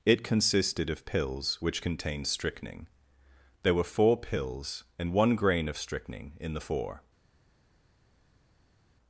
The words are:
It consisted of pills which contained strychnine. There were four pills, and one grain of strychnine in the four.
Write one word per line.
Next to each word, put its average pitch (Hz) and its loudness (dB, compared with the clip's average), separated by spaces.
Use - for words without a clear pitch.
It 110 4
consisted 98 2
of 78 -6
pills 69 -4
which 85 -2
contained 78 -4
strychnine. - -6
There 92 4
were 87 4
four 110 4
pills, 69 -6
and 87 -2
one 110 6
grain 90 2
of 73 -6
strychnine 60 -10
in 80 -6
the 76 -4
four. 60 -4